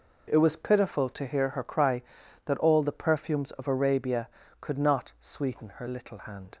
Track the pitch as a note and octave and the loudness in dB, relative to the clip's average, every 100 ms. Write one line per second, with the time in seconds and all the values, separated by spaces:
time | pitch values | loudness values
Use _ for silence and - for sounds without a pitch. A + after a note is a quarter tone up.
0 | _ _ - D#3 D#3 - - G#3 F#3+ - | _ _ 0 4 4 0 2 2 2 0
1 | C3 - C3 C#3+ C3+ C3+ A#2+ - C#3+ B2 | -2 -2 -4 0 0 -2 -4 2 2 2
2 | - - - - - C#3 D#3+ D#3 C#3+ - | -6 -20 -20 -14 -4 2 4 4 2 -2
3 | - D#3 - D3 C3+ - - C3 C3+ C3+ | 0 0 0 -2 -2 -6 -2 0 2 2
4 | B2+ A#2+ A#2 - - _ - C#3 D3 C3+ | 0 -2 -4 -16 -20 _ -6 0 2 2
5 | - _ - - C#3 A#2+ G#2+ - B2 B2 | -2 _ -12 -4 -4 -4 -14 -10 -8 -8
6 | - G2+ - G2+ F#2 - | -10 -14 -12 -12 -14 -16